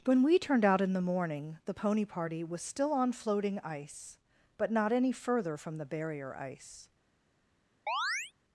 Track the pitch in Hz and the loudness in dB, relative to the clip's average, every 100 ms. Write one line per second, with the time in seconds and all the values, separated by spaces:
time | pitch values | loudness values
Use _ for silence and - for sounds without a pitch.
0 | - 262 269 359 - 254 202 190 190 185 | 4 6 6 6 6 4 6 6 4 2
1 | 180 180 170 147 151 160 - - 208 214 | 0 0 -2 -4 -8 -10 -10 -2 0 2
2 | 208 180 165 165 165 170 - - 285 277 | 0 -4 -4 -6 -6 -8 -8 -4 0 2
3 | 254 233 226 208 202 196 156 147 147 - | 0 -2 0 0 0 -4 -6 -8 -10 -16
4 | - - _ _ _ - 202 220 214 247 | -18 -20 _ _ _ -4 0 2 2 2
5 | 254 240 - 247 170 151 170 156 139 156 | 2 0 0 0 0 -6 -8 -8 -6 -4
6 | 160 147 135 - 135 135 - - - _ | -4 -6 -8 -10 -10 -12 -18 -20 -20 _
7 | _ _ _ _ _ _ _ _ - - | _ _ _ _ _ _ _ _ -6 -4
8 | - - - _ _ | -4 -4 -8 _ _